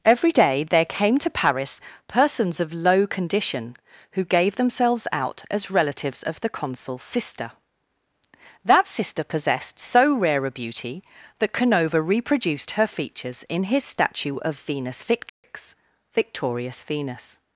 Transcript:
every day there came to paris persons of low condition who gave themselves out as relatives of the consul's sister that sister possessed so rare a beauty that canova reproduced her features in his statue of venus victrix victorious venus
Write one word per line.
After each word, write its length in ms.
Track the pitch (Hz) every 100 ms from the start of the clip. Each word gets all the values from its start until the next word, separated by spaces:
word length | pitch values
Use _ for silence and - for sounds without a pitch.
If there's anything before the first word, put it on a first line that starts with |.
every 280 | - 240 330
day 320 | 285 160 135
there 220 | 156 165
came 340 | 165 - 208 269
to 100 | -
paris 500 | - 165 131 139 - - - -
persons 520 | 233 285 - 190 165
of 140 | 160
low 320 | 165 175 190
condition 720 | 202 - 170 - - 131 113 123 _ - _
who 120 | -
gave 300 | 180 175 180
themselves 520 | 190 247 - 240 240 -
out 320 | 147 131 - -
as 180 | 208 -
relatives 540 | 190 151 135 139 -
of 180 | - 160
the 80 | -
consul's 540 | - 135 127 - 127
sister 480 | - 240 - - 117 - _ _ _ _ _ _ _ _ - -
that 220 | 190 302 392
sister 360 | - - -
possessed 540 | 151 156 147 127 - -
so 380 | - 247 285
rare 280 | 269 175 143
a 60 | 135
beauty 520 | 127 117 - 120 151 _ - - _
that 160 | 208
canova 480 | - 247 190 160 160
reproduced 720 | 160 220 - 285 180 143 -
her 160 | - 214
features 580 | - 143 - 127 123 -
in 180 | 170
his 180 | 190 277
statue 540 | - - 156 - 147 139
of 200 | 160 143
venus 460 | - 139 127 -
victrix 720 | - 170 - _ _ - - - _ _ _
victorious 680 | - - - 135 120 123 127
venus 560 | - 151 143 123 - - _